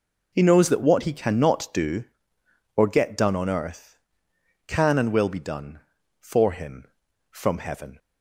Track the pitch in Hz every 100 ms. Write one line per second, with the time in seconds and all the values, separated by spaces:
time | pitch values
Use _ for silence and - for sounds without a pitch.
0 | _ _ _ - 175 175 170 - 139 180
1 | 165 147 117 110 156 - - 95 78 90
2 | 123 _ _ _ _ _ _ - 107 143
3 | - 107 104 92 92 92 80 - - _
4 | _ _ _ _ _ _ - - 156 143
5 | 117 107 101 92 82 73 71 78 _ _
6 | _ _ - 120 110 87 76 65 - _
7 | _ _ _ - 104 85 82 73 69 67
8 | _ _